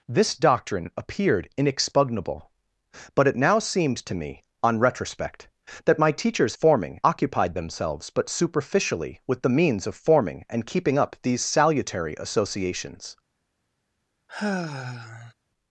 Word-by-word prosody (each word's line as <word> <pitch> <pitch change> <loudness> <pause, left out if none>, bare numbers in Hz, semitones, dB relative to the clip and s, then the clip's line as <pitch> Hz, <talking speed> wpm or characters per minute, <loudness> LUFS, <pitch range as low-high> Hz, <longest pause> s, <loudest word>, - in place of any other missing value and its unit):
This - - +3
doctrine - - +1
appeared 200 -3 -1
inexpugnable; 135 -4 0 0.6
but 140 - +5
it 135 - +3
now 150 - +5
seemed 175 - 0
to 125 - -7
me, 75 -6 -9 0.2
on 115 -1 +3
retrospect, 125 +1 -2 0.4
that - - +4
my 155 0 +5
teachers 230 +10 0
forming 160 -2 +2
occupied 85 -1 +1
themselves 80 -3 -6
but - - -2
superficially 165 +3 -1
with 130 -2 -2
the 125 -1 +1
means 140 - +2
of 105 -4 -6
forming 160 +4 +2
and 115 -1 -4
keeping 145 0 0
up - - +1
these 125 -1 0
salutary 130 - +1
associations. 90 -2 -4
135 Hz, 120 wpm, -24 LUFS, 115-155 Hz, 0.6 s, but